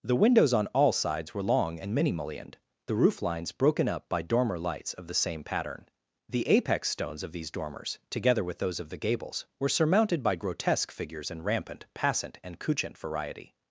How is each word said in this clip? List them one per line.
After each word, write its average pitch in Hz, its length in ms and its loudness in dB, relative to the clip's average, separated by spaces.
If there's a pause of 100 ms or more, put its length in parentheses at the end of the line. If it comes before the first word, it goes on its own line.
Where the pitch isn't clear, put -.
The 120 120 2
windows 196 360 6
on 107 160 4
all 135 260 4
sides 80 420 -2
were 101 80 -2
long 95 360 0
and 101 140 -4
many 143 180 2
mullioned; 76 460 -6 (300)
the 113 80 0
roof 120 260 4
lines 85 300 -2
broken 143 360 2
up 85 220 -4
by 87 140 0
dormer 113 340 2
lights 85 380 -6
of 92 100 -12
the 82 80 -8
same 80 300 -2
pattern. 78 460 -6 (380)
The 120 200 -2
apex 156 420 2
stones 76 320 -6
of 82 120 -8
these 82 180 -6
dormers, - 480 -8 (100)
together 113 340 2
with 87 140 -4
those 90 220 -2
of 80 100 -8
the 87 80 -10
gables, 95 480 -4 (140)
were 139 100 0
surmounted 170 540 2
by 101 140 2
grotesque - 540 -2
figures 78 380 -8
in 82 140 -8
rampant, 92 500 -2
passant, - 500 -2
and 90 160 -12
couchant - 380 -4
variety. 76 560 -6 (160)